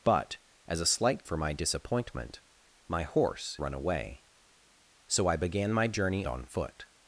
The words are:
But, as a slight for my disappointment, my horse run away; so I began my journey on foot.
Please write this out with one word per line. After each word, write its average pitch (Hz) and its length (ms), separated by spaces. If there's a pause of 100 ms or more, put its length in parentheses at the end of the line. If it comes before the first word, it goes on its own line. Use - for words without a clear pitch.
But, 98 340 (300)
as 85 120
a 85 60
slight - 400
for 85 140
my 78 160
disappointment, 80 880 (460)
my 85 160
horse - 560
run 71 160
away; 69 520 (840)
so 98 200
I 82 100
began 98 360
my 113 140
journey 98 400
on 64 180
foot. - 420 (200)